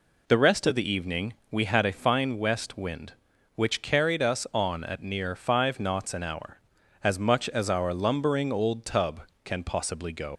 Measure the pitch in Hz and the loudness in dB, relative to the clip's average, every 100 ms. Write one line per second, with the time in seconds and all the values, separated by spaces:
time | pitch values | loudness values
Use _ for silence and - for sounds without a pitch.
0 | _ _ _ 117 147 202 175 123 101 95 | _ _ _ 6 6 6 2 0 0 -2
1 | 90 85 104 - _ 107 104 117 104 - | 0 -2 -4 -8 _ -2 2 4 2 2
2 | 123 127 135 110 107 110 - - 92 80 | 2 2 0 0 0 0 -4 -6 -6 -6
3 | 80 - _ _ _ - 110 - - 147 | -12 -20 _ _ _ -2 0 0 2 2
4 | 160 165 120 - - 113 95 82 82 92 | 2 2 0 0 -2 0 0 -2 -6 -8
5 | 98 98 92 90 - 120 131 127 98 95 | -4 -4 -4 -4 0 2 2 0 -2 -2
6 | - 90 85 80 - - _ _ _ _ | -4 -6 -6 -6 -10 -18 _ _ _ _
7 | 104 95 107 123 - 120 101 92 90 90 | 0 2 2 2 2 -2 0 0 0 0
8 | 107 143 147 139 139 107 110 117 - 113 | 0 2 0 0 -2 0 0 -2 -2 0
9 | 85 80 - _ - 90 87 92 - 80 | 0 -4 -18 _ -6 -6 -4 -4 -4 -6
10 | 85 80 76 | -8 -8 -10